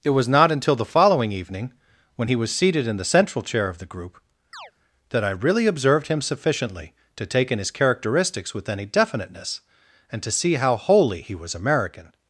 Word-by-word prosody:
It 145 - 0
was 135 -3 +2
not 150 +5 +6
until 145 0 +1
the - - -6
following 165 - +5
evening, 95 +6 -9 0.4
when 120 -1 -4
he 125 0 +1
was 115 -1 -2
seated 165 -7 +2
in 110 - -3
the 95 - -7
central 185 +4 +3
chair 110 -4 -2
of 90 -3 -9
the 95 - -13
group, 90 -1 -15 0.9
that 120 -3 -1
I 100 - 0
really 180 - +1
observed 150 -5 +2
him 155 -1 -1
sufficiently 125 - -4 0.2
to - - -8
take 130 0 0
in 120 - -1
his 100 - -4
characteristics 135 +7 0
with 105 -1 -11
any 100 -2 -5
definiteness 220 - -2 0.5
and - - -8
to - - -6
see 175 -1 +2
how 130 -4 +1
wholly 195 - +3
he 100 - -11
was 85 -1 -8
American. - - -3
125 Hz, 195 wpm, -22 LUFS, 100-155 Hz, 0.9 s, not